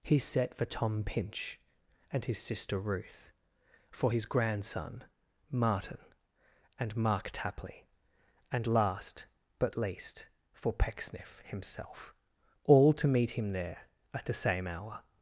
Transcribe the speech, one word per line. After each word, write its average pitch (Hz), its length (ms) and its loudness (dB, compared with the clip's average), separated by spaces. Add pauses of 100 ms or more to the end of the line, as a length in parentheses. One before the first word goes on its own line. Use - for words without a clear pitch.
He 151 160 4
set - 360 0
for - 100 0
Tom 110 380 -2
Pinch - 560 -4 (520)
and 131 140 -2
his 110 140 -2
sister - 400 0
Ruth, 98 520 -4 (580)
for - 220 0
his 113 160 0
grandson 110 800 -2 (480)
Martin, 117 480 0 (800)
and 107 160 -4
Mark 110 380 0
Tapley, - 520 -8 (680)
and 117 140 -2
last, 110 600 0 (340)
but - 180 0
least, - 500 -6 (260)
for 147 200 -2
Pecksniff - 720 -4
himself, - 680 -6 (520)
all 147 280 10
to - 140 2
meet 123 240 4
him 107 180 -2
there 90 380 -6 (260)
at - 120 -6
the 120 80 -2
same 92 340 0
hour. 95 360 -8 (180)